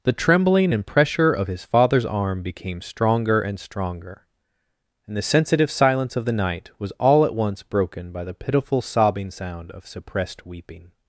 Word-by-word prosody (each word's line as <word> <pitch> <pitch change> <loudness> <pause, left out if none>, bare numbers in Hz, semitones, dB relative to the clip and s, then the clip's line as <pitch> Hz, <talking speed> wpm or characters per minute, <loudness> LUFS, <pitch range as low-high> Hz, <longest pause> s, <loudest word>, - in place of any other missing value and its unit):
The 125 - +2
trembling 185 +5 +4
and 105 -6 -2
pressure 155 +2 +3
of 100 0 -3
his 95 0 -8
father's 125 +1 +4
arm 100 -3 -3
became 90 0 -9
stronger 110 +1 +1
and 100 -2 -6
stronger, 90 -1 -9 0.8
and 105 0 -9
the - - -2
sensitive 155 +4 +2
silence 130 -3 +2
of 125 - -2
the 120 - -2
night 95 -6 -4
was 100 -2 -7
all 145 +4 +6
at 130 - -4
once 105 -2 -3
broken 90 -3 -4
by 90 -1 -8
the 90 +1 -10
pitiful 135 +5 -1
sobbing 105 -4 0
sound 85 -3 -11
of - - -18
suppressed - - -8
weeping. 85 -1 -17
105 Hz, 175 wpm, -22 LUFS, 90-130 Hz, 0.8 s, all